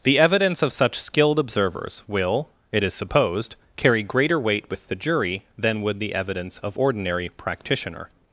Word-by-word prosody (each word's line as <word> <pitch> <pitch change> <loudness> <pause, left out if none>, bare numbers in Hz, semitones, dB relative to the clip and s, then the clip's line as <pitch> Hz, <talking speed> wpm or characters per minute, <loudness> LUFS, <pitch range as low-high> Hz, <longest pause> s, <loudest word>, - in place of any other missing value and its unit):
The 135 +1 +6
evidence 185 +1 +5
of 150 - +2
such 120 - +2
skilled 150 0 +4
observers 110 - -1
will, 95 -3 -1 0.2
it - - +1
is - - 0
supposed, - - 0 0.2
carry 115 -2 +4
greater 135 +10 +2
weight 105 -5 -1
with 95 0 -10
the - - -4
jury 95 - -1
than 110 -2 0
would 105 -1 -2
the 105 -2 -4
evidence 95 -2 -4
of 100 -1 -8
ordinary 95 -10 -1
practitioner. - - -5
105 Hz, 165 wpm, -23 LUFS, 95-145 Hz, 0.2 s, The